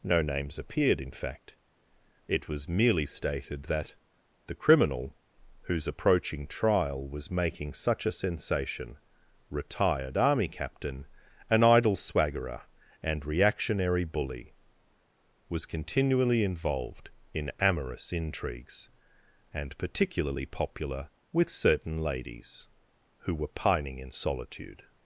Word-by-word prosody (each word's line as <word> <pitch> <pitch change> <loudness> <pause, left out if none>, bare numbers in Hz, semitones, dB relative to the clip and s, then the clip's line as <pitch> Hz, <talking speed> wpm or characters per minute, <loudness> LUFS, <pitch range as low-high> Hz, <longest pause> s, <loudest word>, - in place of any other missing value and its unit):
No 85 -1 +4
names 70 -2 -2
appeared, - - +2
in - - -8
fact. - - -9 0.7
It - - 0
was 75 -1 -6
merely 95 -3 +4
stated 70 0 -3
that 75 0 -3 0.5
the - - -7
criminal, 65 -2 +5 0.5
whose 85 -4 -2
approaching 80 -5 +2
trial 80 -11 +1
was 75 +3 -8
making 85 -5 -2
such - - 0
a - - +2
sensation, 85 -5 -2 0.5
retired 65 -1 -1
army 135 -7 +4
captain, 70 -3 -7 0.4
an 110 +1 +6
idle 115 -3 +8
swaggerer, 65 -8 0 0.4
and 75 -2 -2
reactionary 90 +1 +2
bully, 65 -7 -5 1.0
was 85 - -1
continually 125 +6 +2
involved 80 -9 -3 0.2
in 75 -2 -3
amorous 75 -11 +1
intrigues, 75 -7 -5 0.6
and 75 -3 -6
particularly 70 -1 0
popular 70 0 -5 0.2
with 170 +1 +4
certain 80 0 +2
ladies 65 -6 -5 0.5
"who 85 - -3
were 75 -1 -5
pining 70 -2 +1
in 65 0 -11
solitude." 65 -3 -5
75 Hz, 110 wpm, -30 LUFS, 70-90 Hz, 1.0 s, idle